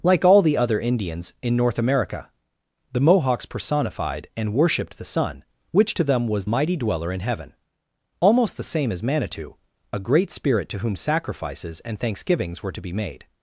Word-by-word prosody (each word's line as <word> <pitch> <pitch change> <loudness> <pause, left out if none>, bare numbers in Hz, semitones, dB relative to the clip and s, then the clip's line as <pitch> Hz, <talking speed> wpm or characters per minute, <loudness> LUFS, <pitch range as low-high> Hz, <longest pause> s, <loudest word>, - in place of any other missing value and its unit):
Like 185 0 +4
all 195 +3 +9
the 155 -5 +2
other 120 -3 +1
Indians 95 -8 -3
in 120 -1 0
North 120 -1 +1
America 120 -3 -1 0.6
the 125 - 0
Mohawks 145 -6 +4
personified 150 -1 -3
and 110 -2 -3
worshipped 155 +7 +1
the - - -10
sun, - - 0 0.3
which 210 +4 +4
to 170 - +1
them 130 -5 +1
was 105 -2 -2
mighty 150 +10 +1
Dweller 90 - -2
in 95 - -4
Heaven, 115 +4 -5 0.7
almost 220 +5 +4
the - - +2
same 145 - +2
as 90 - -6
Manitou, 140 +3 -3 0.4
a - - -3
great 155 - +2
spirit 120 -9 0
to 100 - -5
whom 105 0 -2
sacrifices 85 - -2
and 110 -3 -8
thanksgivings 100 - -2
were 95 - -4
to - - -10
be 90 - -9
made. 100 -8 -6
120 Hz, 180 wpm, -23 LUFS, 100-155 Hz, 0.7 s, all